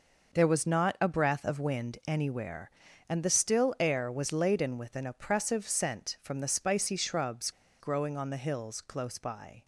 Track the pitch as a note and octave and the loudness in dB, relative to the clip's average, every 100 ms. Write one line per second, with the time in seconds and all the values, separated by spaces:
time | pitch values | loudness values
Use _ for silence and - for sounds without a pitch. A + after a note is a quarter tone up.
0 | _ _ _ E3+ E3 D#3+ - E3 F#3 - | _ _ _ 4 6 6 4 2 2 2
1 | F#3+ D#3+ C#3+ C#3+ - C#3+ D3 B2+ A#2+ A#2 | 0 2 2 2 -2 -2 -2 -2 -4 -6
2 | - D#3 C#3+ B2 G2+ E2 F2 _ - - | -2 0 0 -2 -6 -8 -12 _ -20 -20
3 | - E3 F3 - - A3+ B3+ - E3 C3+ | -4 0 4 4 4 4 4 2 2 2
4 | B2 B2+ C#3+ D#3 F3+ G3 C3+ B2 A#2+ C3 | 0 -2 -2 2 2 2 0 -2 -6 -8
5 | C3 - - G#3 - A3+ G3+ - D#3+ G#2 | -8 -10 -2 0 0 -2 0 -2 -2 -2
6 | - - - C#3 C3+ - F#3+ G3 - F#3 | -8 -10 -6 -4 -2 0 2 0 0 -2
7 | - E3+ C3 A#2+ - _ _ _ - C#3+ | -2 -2 -2 -4 -8 _ _ _ -2 -2
8 | D3 C#3+ C#3 C3+ C#3+ C3 A2 - - C#3+ | 0 -2 -4 -4 -4 -4 -6 -10 -8 -6
9 | B2 - B2+ G#2+ G2+ A#2+ | -6 -6 -8 -8 -14 -20